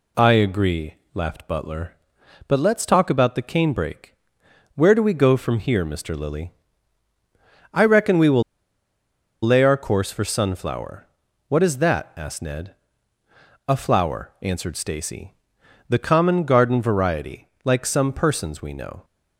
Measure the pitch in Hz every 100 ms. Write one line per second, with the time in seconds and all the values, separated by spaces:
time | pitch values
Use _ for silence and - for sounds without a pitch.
0 | _ - 117 117 101 95 95 82 78 _
1 | _ - 80 - - 80 67 78 85 _
2 | _ _ _ - - 139 175 233 - 185
3 | 175 135 123 - - 170 160 113 78 -
4 | - _ _ _ _ _ _ - 170 214
5 | 214 156 135 131 - 117 139 110 80 73
6 | - 78 73 73 82 _ _ _ _ _
7 | _ _ _ _ _ _ _ - 220 214
8 | 208 175 156 131 - _ _ _ _ _
9 | _ _ _ _ 113 127 135 139 - 101
10 | 98 - 104 - 101 92 82 62 50 -
11 | _ _ _ _ _ 147 185 127 165 95
12 | - - 73 - 80 73 92 _ _ _
13 | _ _ _ _ _ _ - 135 - 110
14 | 85 57 - _ 95 90 92 - - 78
15 | - - 92 _ _ _ _ _ _ 120
16 | - 160 175 180 143 127 123 123 117 98
17 | 92 78 65 - _ _ 131 127 - 147
18 | 135 131 160 - 82 76 73 69 50 90
19 | _ _ _